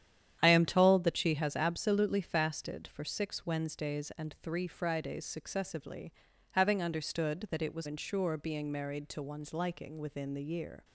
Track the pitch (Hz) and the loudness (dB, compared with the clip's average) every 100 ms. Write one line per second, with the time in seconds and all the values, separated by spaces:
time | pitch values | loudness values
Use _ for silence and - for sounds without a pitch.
0 | _ _ _ _ 170 170 170 185 185 190 | _ _ _ _ 8 8 6 8 8 8
1 | 175 - 170 147 151 127 165 170 - 202 | 4 2 0 2 0 2 0 0 0 2
2 | 208 202 - 165 156 156 - - 165 - | 2 0 0 0 0 -2 -8 -10 -12 -10
3 | 151 - 202 - - 160 160 - 151 147 | -8 -4 -4 -4 -2 -2 -2 -4 -4 -4
4 | 147 - 156 - 170 170 180 - 170 160 | -6 -8 -8 -8 -6 -4 -4 -4 -2 -2
5 | 147 147 - 156 - 196 185 160 - - | -4 -8 -8 -10 -6 -6 -4 -8 -8 -12
6 | 160 - _ _ _ - 190 202 170 156 | -12 -18 _ _ _ 2 4 2 0 -2
7 | 151 - 160 156 - 156 - 160 151 151 | -4 -2 -2 -2 -4 -4 -2 -4 -8 -8
8 | - 196 185 156 160 151 147 143 143 147 | -4 -2 0 -2 -4 -4 -4 -4 -4 -6
9 | 147 - 139 147 147 160 180 170 151 156 | -6 -8 -6 -8 -6 -2 -4 -4 -12 -8
10 | 151 143 139 139 147 170 156 - _ | -6 -6 -4 -4 -4 -6 -6 -12 _